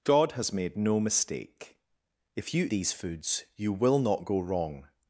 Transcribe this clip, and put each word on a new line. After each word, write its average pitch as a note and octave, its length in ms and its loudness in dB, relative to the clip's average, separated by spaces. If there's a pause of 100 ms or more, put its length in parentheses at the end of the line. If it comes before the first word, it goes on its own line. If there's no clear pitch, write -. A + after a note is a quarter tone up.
God D3+ 280 6
has A#2+ 200 -4
made F2+ 240 -2
no G#2+ 240 2
mistake; - 760 -4 (580)
if - 200 -6
you F3 140 2
these G2 240 0
foods E2+ 500 -6 (120)
you G#2 180 -2
will B2+ 240 4
not A2 260 2
go G2 160 0
wrong. E2+ 480 -4 (220)